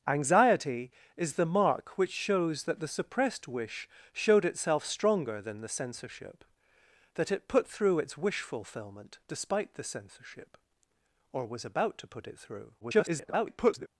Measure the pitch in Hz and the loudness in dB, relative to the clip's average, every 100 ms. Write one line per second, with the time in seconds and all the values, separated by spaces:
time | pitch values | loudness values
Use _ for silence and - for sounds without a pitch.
0 | - 147 135 185 247 202 147 120 123 _ | 0 0 6 6 8 6 0 -6 -8 _
1 | _ - 170 156 165 190 185 127 - - | _ -6 -4 0 2 4 4 2 -4 -2
2 | 180 - - 196 165 151 - 160 160 - | 0 0 0 2 2 -2 -4 -4 -4 -6
3 | - - 262 - - 123 110 - - - | -4 0 0 -2 -6 -6 -4 -8 -14 -20
4 | - - - 208 175 - - 151 - - | -14 -2 6 6 6 -2 2 2 0 0
5 | 208 202 123 107 104 104 110 - 127 117 | 2 2 0 -6 -8 -8 -8 -6 -6 -8
6 | 113 - 92 - - _ _ _ _ _ | -14 -14 -16 -18 -20 _ _ _ _ _
7 | _ - 160 196 - 240 - - 202 170 | _ -4 -2 -2 2 2 2 0 2 2
8 | - - 196 - - 120 101 120 104 101 | -2 -4 -4 -4 -6 -10 -8 -12 -12 -16
9 | 104 - - - - 196 - - 127 120 | -20 -20 -12 -10 -4 -4 -4 -10 -10 -10
10 | 101 - - - - - _ _ _ _ | -14 -20 -20 -18 -20 -20 _ _ _ _
11 | _ _ _ 135 117 117 113 156 208 - | _ _ _ -8 -6 -8 -6 -2 -2 -4
12 | - 117 - - - 104 113 _ 117 214 | -14 -14 -14 -16 -14 -14 -14 _ 2 2
13 | 202 156 - 190 214 - 226 131 - | 4 -4 0 -2 -2 2 2 2 -10